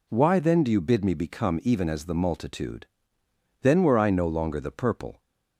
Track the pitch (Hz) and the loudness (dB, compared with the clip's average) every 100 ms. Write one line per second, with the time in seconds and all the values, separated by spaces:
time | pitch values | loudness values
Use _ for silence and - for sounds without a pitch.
0 | _ 113 151 185 156 170 131 104 78 120 | _ 0 2 4 2 2 2 0 2 2
1 | 101 78 82 - 104 82 120 113 82 78 | 2 -2 -6 -4 -2 0 0 0 0 -4
2 | 82 82 90 78 - - 62 57 - _ | -4 -2 -2 -4 -10 -10 -10 -10 -18 _
3 | _ _ _ _ _ _ 127 170 170 117 | _ _ _ _ _ _ 2 4 4 4
4 | 107 92 85 80 80 73 67 - 123 - | 2 2 0 -2 -4 -4 -8 -4 -4 -4
5 | 62 - _ _ _ | -10 -16 _ _ _